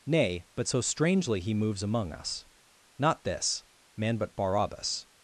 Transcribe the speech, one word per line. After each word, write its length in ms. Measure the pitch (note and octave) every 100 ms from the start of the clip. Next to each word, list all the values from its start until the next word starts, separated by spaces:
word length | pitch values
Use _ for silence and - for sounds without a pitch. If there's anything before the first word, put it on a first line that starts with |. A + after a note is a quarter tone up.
Nay, 400 | - D#3+ G#2+ F2+ -
but 120 | - A#2
so 140 | B2+
strangely 580 | - - D#3+ F#3+ E3+ G2+
He 140 | F#2
moves 300 | G#2+ G#2+ G2
among 280 | G2+ A#2 F2+
us.... 320 | - - - - _ _ _ _ -
Not 260 | D3 -
this 400 | G2 F2 - - - _ _
Man 220 | - A2 A2+
but 200 | G#2 -
Barabbas! 720 | F#2+ G2+ G2+ - - - - _